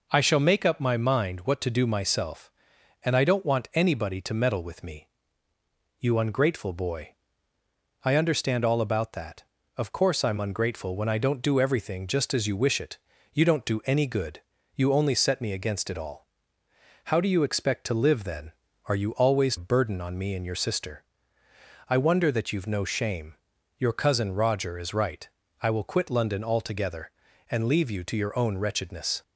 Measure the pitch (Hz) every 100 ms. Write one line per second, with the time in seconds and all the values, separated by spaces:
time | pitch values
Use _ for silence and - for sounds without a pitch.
0 | _ 147 135 147 147 202 175 160 135 120
1 | 120 131 95 90 92 143 127 120 123 104
2 | 98 - 82 78 - _ _ _ _ _
3 | 127 127 143 190 156 131 - 160 180 131
4 | 104 95 - 110 123 101 85 - 85 76
5 | _ _ _ _ _ _ _ _ _ _
6 | 120 113 113 104 151 160 98 87 90 82
7 | 73 _ _ _ _ _ _ _ _ _
8 | 131 143 165 156 - 123 117 117 107 110
9 | 113 - 80 - _ _ _ - 113 -
10 | 190 156 120 104 101 98 117 117 95 92
11 | 110 110 135 135 143 135 131 127 - 92
12 | 92 139 - 127 104 98 135 - 78 -
13 | _ _ _ 147 165 151 - 110 - 143
14 | 139 110 80 78 _ _ _ - 131 139
15 | 151 131 - 135 110 95 110 104 - 87
16 | 78 73 _ _ _ _ _ _ _ _
17 | - 160 196 185 143 - - 127 - 117
18 | 139 135 92 76 78 _ _ _ - 101
19 | 101 - 127 139 135 92 87 123 117 95
20 | 87 90 98 92 90 87 - - - 76
21 | _ _ _ _ _ - - - - 131
22 | 143 180 170 117 - 101 101 104 95 -
23 | 113 87 78 - _ _ _ _ 123 -
24 | 147 120 104 95 113 104 90 87 87 107
25 | 98 78 - _ _ _ 113 110 101 180
26 | 180 120 110 101 110 113 - 101 95 82
27 | - _ _ _ _ 117 113 160 139 98
28 | 87 110 101 123 117 95 104 - 90 82
29 | - - _